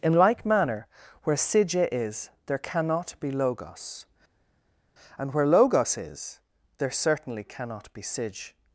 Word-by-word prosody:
In 160 - +4
like 190 +8 +6
manner, 170 - +2 0.4
where 155 - +2
Sige 180 +2 +3
is, 110 -3 -4 0.2
there 140 - -1
cannot 165 +3 -2
be 145 - -4
Logos; 135 -3 -4 1.1
and 135 0 -6
where 145 -1 +3
Logos 210 - +6
is, - - -10 0.4
there 135 -3 -2
certainly 145 -8 -1
cannot 115 -2 -11
be 105 - -15
Sige. 110 -1 -6
145 Hz, 130 wpm, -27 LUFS, 120-170 Hz, 1.1 s, like